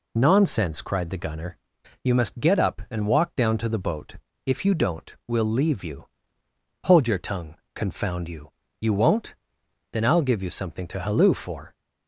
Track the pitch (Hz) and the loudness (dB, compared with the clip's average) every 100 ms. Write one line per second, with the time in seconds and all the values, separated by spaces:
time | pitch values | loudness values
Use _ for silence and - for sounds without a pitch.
0 | _ 113 135 196 196 - 90 78 - 95 | _ 0 4 4 4 2 0 -2 -4 -4
1 | 85 90 80 78 85 - _ _ - _ | -2 -4 -6 -6 -8 -10 _ _ -20 _
2 | 127 123 117 - 147 190 101 - - 110 | 0 2 0 0 2 2 0 -2 -6 -4
3 | 104 135 170 - 113 110 113 107 92 78 | 2 2 0 0 0 0 0 -2 -2 -6
4 | - - _ _ - 131 196 170 104 82 | -8 -18 _ _ -4 0 0 2 0 -2
5 | - - - 117 110 113 160 113 85 71 | -12 -20 -4 0 0 0 0 -2 -4 -10
6 | - _ _ _ _ _ _ _ - 175 | -14 _ _ _ _ _ _ _ 4 4
7 | 120 98 - 95 80 - _ - 101 - | 6 -2 -2 -6 -8 -16 _ -6 -6 -2
8 | 101 90 85 80 73 _ _ _ 110 101 | -4 -2 -6 -8 -14 _ _ _ -2 2
9 | 117 220 - - _ _ _ _ _ 113 | 2 2 -4 -20 _ _ _ _ _ -2
10 | 113 170 127 110 92 - 90 - 87 92 | 2 2 2 0 -2 -4 -6 -6 -8 -6
11 | 98 110 190 - - 76 76 _ _ _ | -2 2 4 2 -4 -8 -12 _ _ _